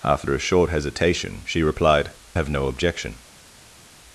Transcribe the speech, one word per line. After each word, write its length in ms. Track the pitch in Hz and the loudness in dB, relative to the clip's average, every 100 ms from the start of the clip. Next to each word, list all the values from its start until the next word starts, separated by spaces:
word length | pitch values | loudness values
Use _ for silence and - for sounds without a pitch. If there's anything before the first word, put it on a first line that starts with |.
After 300 | - 71 - | 2 0 0
a 60 | 67 | -2
short 320 | - 90 80 | 2 2 2
hesitation, 720 | 80 71 - 85 85 92 - | 0 -4 0 0 0 -6 -10
she 160 | - 85 | -6 0
replied, 500 | 78 - 80 73 73 - - | 0 2 4 4 0 -10 -6
"have 140 | 90 71 | -4 -2
no 200 | 71 67 | -2 -2
objection." 500 | 64 87 - 58 52 - - - - - - - - - | -2 -4 -2 -10 -12 -20 -20 -20 -20 -20 -20 -20 -20 -20